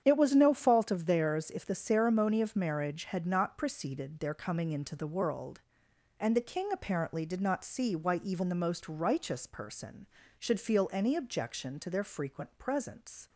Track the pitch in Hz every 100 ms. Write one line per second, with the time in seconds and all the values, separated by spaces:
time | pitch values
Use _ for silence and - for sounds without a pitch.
0 | - 294 285 277 285 269 262 233 214 185
1 | 165 170 156 156 156 175 - 185 - 214
2 | 233 220 214 220 214 202 170 151 147 151
3 | - 185 170 185 202 - 294 - 135 143
4 | 135 156 147 151 - 170 165 147 143 147
5 | 151 175 170 131 131 160 _ _ _ _
6 | _ _ 214 233 240 359 403 370 - 180
7 | 165 165 160 180 196 180 - - 247 165
8 | 175 175 196 180 185 175 170 170 - 156
9 | 170 311 - 127 - - 107 - - -
10 | 196 - - _ - 214 - 214 190 190
11 | 214 330 254 - 113 - 131 143 180 185
12 | 202 - 139 - 147 _ - 277 - 85
13 | - - -